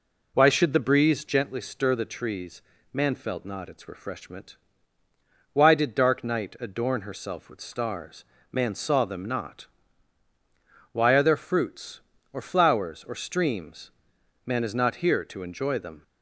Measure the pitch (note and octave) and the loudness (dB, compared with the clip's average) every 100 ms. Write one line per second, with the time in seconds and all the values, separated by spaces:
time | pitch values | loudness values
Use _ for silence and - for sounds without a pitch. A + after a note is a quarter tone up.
0 | _ _ _ - C3+ - D#3+ C#3+ B2 C#3+ | _ _ _ 6 6 6 4 2 4 4
1 | D3+ C#3+ - C#3 C#3 B2 - - C3 A#2+ | 4 2 0 0 0 -6 -10 -2 0 0
2 | A2 - A#2 G2 F2+ - _ _ _ C3+ | -4 -4 -4 -4 -8 -14 _ _ _ -2
3 | C#3+ B2+ A2 F2+ G2+ G2 F2 E2 - - | -2 -2 -6 -8 -8 -8 -10 -14 -16 -12
4 | - F2+ - F#2 - - _ _ _ _ | -12 -12 -12 -16 -16 -20 _ _ _ _
5 | _ _ _ _ _ C#3 D3+ D#3 D3 G#2+ | _ _ _ _ _ 4 6 6 2 2
6 | B2+ B2 A#2+ A#2 G2+ - A#2 F#2+ B2 B2+ | 2 2 -2 -4 -6 -8 -8 -4 -2 -2
7 | G2+ F#2+ G#2 F2 - - - - A#2 F#2 | -6 -10 -10 -10 -12 -18 -12 -6 -4 -6
8 | D#2 - _ _ _ B2+ A#2+ G2 - C#3+ | -10 -20 _ _ _ -2 -2 -4 0 0
9 | G#2 F#2 G2+ B2+ D2+ - - _ _ _ | 0 -4 -6 -6 -8 -16 -20 _ _ _
10 | _ _ _ _ _ _ _ _ _ A2+ | _ _ _ _ _ _ _ _ _ 0
11 | A#2 C3+ C#3+ D3 - F3+ B2+ - - - | 4 6 4 2 0 -2 -2 -6 -18 -18
12 | _ _ _ C3 - F3+ E3+ A#2 F2 D#2 | _ _ _ -12 -2 4 4 4 -2 -10
13 | - A#2+ - F3+ E3 G#2 D#2 - - _ | -12 -12 -6 -2 -2 -2 -8 -16 -20 _
14 | _ _ _ _ - B2 A#2 A#2 B2 - | _ _ _ _ -4 -2 0 0 0 0
15 | F3 A#2+ E2+ G2+ F2+ F2 C3+ B2+ E2+ D2+ | 0 0 -4 -10 -10 -6 -4 -4 -6 -16
16 | _ _ | _ _